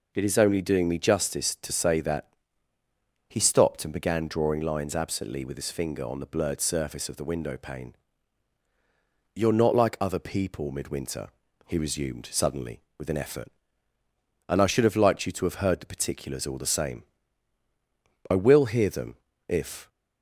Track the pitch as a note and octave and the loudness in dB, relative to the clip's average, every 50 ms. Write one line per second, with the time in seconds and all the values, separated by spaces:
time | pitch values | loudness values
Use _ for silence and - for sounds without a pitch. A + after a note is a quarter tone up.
0 | _ _ _ G2+ G2 G#2 F#2 A#2 G#2+ G2+ G2+ G2 F2+ G2 G2 F#2 F2 E2+ E2+ E2 | _ _ _ -2 0 2 4 6 6 6 6 2 2 2 2 2 4 2 0 0
1 | - - G#2 F#2 - - - D2 - - - _ - - - - - F2 E2 D#2+ | 4 2 2 2 2 -4 -4 -4 -4 -4 -6 _ -8 -6 -6 0 2 2 2 2
2 | D2 D#2 D2+ C2 - _ _ _ _ _ _ _ _ _ _ _ _ _ _ _ | 0 -2 -4 -4 -6 _ _ _ _ _ _ _ _ _ _ _ _ _ _ _
3 | _ _ _ _ _ _ - A2+ - - - C3+ G#2 - - - - D#2 D2+ E2 | _ _ _ _ _ _ -4 0 0 4 6 6 6 6 4 -4 -10 -8 -8 -4
4 | - F2 E2+ E2 D#2+ D#2 - D#2+ D#2 D#2 D2+ D2+ D#2 D#2+ D#2 D2+ D2 D2 D2+ E2 | -4 -2 -2 -2 -4 -4 -2 -2 0 0 0 -2 -2 -4 -4 -4 -4 -4 -4 -4
5 | E2 - - - - G#1 B1 C#2 C2 B1+ C#2 B1+ - - - - E2+ D#2+ D2 C#2 | -4 -4 -6 -8 -6 -8 -8 -8 -8 -8 -10 -10 -10 -10 -6 -4 -4 -4 -4 -6
6 | C2 A#1 C2 C#2 C#2 - - D#2+ D#2 D2 C#2+ - - - F2 E2 D#2 D2 - C#2+ | -6 -6 -6 -8 -8 -4 -2 -2 -2 -2 -2 -2 -2 -2 0 0 -2 -2 -6 -8
7 | - - - - D2+ C#2+ E2+ E2+ D2+ D2 C2 C2 - - C2+ B1+ B1+ A#1+ - _ | -8 -8 -8 -8 -6 -4 -4 -4 -4 -6 -8 -8 -10 -10 -10 -10 -10 -14 -16 _
8 | _ _ _ _ _ _ _ _ _ _ _ _ _ _ _ _ _ _ _ _ | _ _ _ _ _ _ _ _ _ _ _ _ _ _ _ _ _ _ _ _
9 | _ _ _ _ _ _ _ F#2+ A2 A2+ A2 A2 A#2 A#2+ - A#2+ A#2 A2 - - | _ _ _ _ _ _ _ 2 2 4 6 6 6 6 6 4 4 2 0 -2
10 | G2 F#2 F2 E2 _ - - G2+ F#2+ F2+ - - D2+ C#2+ C2+ C#2 C#2 - C#2+ C#2+ | -2 -2 -2 -4 _ -4 -2 -2 -2 -2 -4 -6 -6 -6 -6 -6 -6 -6 -6 -6
11 | C2 - - A#1 G1+ - _ _ _ _ _ _ _ _ - E2+ D#2 D2 - D2 | -6 -6 -8 -10 -10 -12 _ _ _ _ _ _ _ _ -2 -2 -2 -2 -4 -4
12 | C#2 C2 A#1+ A#1+ A#1 - - - - D2 C2 C#2 B1 A#1+ A1+ _ _ _ _ - | -4 -6 -6 -10 -12 -6 -2 0 0 0 0 -4 -10 -10 -12 _ _ _ _ -10
13 | D2+ E2 D2+ D2 C2 - - C2 - - _ _ _ _ _ _ _ _ _ _ | -6 -4 -4 -4 -4 -6 -8 -12 -12 -14 _ _ _ _ _ _ _ _ _ _
14 | _ _ _ _ _ _ _ _ _ - E2+ G2 G2+ F#2 - - A#2 G#2+ F#2 G#2+ | _ _ _ _ _ _ _ _ _ 0 4 4 4 4 4 4 4 4 4 6
15 | G#2+ G2 F2 - - F#2+ - - F#2+ F2 - - G2+ F#2+ F2 - - _ - - | 4 4 4 2 -4 -8 -4 -2 -4 -4 -2 0 0 0 0 0 -4 _ -8 -6
16 | - - D2+ - - C#2 C2+ C2 - D2 C2 C2 B1+ - - - D#2 C2+ A#1+ A1+ | -6 -6 -6 -8 -8 -10 -8 -8 -6 -8 -8 -6 -4 -2 -2 -2 -2 -4 -6 -10
17 | - _ _ _ _ _ _ _ _ _ _ _ _ _ _ _ _ _ _ _ | -16 _ _ _ _ _ _ _ _ _ _ _ _ _ _ _ _ _ _ _
18 | _ _ _ _ _ - F#2+ F#2+ F#2 B2 C#3+ D3+ C#3 A2 G#2 B2 G#2+ F2+ - - | _ _ _ _ _ 0 0 4 8 8 8 8 6 4 2 2 0 0 0 -4
19 | A#1+ A#1 A#1 _ _ _ _ _ _ - - D#2+ - - - - - _ _ _ | -8 -8 -12 _ _ _ _ _ _ -2 -2 -2 -2 -4 -12 -16 -16 _ _ _
20 | _ _ _ _ | _ _ _ _